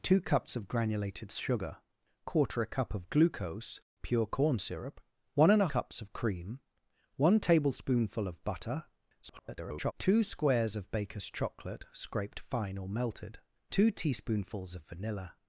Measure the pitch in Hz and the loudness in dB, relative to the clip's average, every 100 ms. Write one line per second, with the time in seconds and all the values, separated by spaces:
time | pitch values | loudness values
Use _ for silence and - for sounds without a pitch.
0 | - 190 180 135 - 120 98 120 113 107 | 4 2 4 0 0 -6 -2 -2 0 0
1 | 101 - 104 - - 120 82 - _ _ | -4 -6 -6 -4 0 -2 -2 -8 _ _
2 | _ _ - - 139 - 110 - - 104 | _ _ -2 2 2 0 -2 -2 -2 -4
3 | - 151 165 - 92 98 - - _ _ | 0 4 4 2 -6 -6 -8 -10 _ _
4 | - 117 110 - 151 123 - 85 120 - | -2 0 0 0 0 2 -2 -4 -8 -12
5 | _ _ _ - 165 208 170 127 - - | _ _ _ 4 6 6 4 0 -2 -8
6 | 104 - 117 90 87 131 _ _ _ _ | -8 -2 -2 -2 -6 -10 _ _ _ _
7 | _ - 147 214 - 170 143 - - 123 | _ 2 4 6 6 4 4 -2 0 2
8 | 110 - 98 87 - 95 - 147 - _ | 2 -2 -4 -4 -6 -4 -6 -6 -8 _
9 | _ _ - - - - 85 78 120 - | _ _ -18 -16 -14 -10 -8 -4 -4 0
10 | - 220 220 - 147 123 113 107 95 110 | 2 4 2 0 2 2 0 -2 -4 -4
11 | 104 101 - - 110 - 90 107 - - | -4 -6 -8 -4 -6 -6 -12 -10 -12 -10
12 | - 113 101 - - 123 101 95 95 107 | -6 -6 -6 -10 -6 -4 -4 -6 -4 -2
13 | 123 - 98 - _ _ _ - 220 - | -2 -4 -12 -14 _ _ _ 4 4 2
14 | 156 - - 110 98 101 92 90 - 85 | -2 -2 -2 -2 -2 -8 -8 -10 -12 -8
15 | 110 101 92 - | -6 -6 -8 -14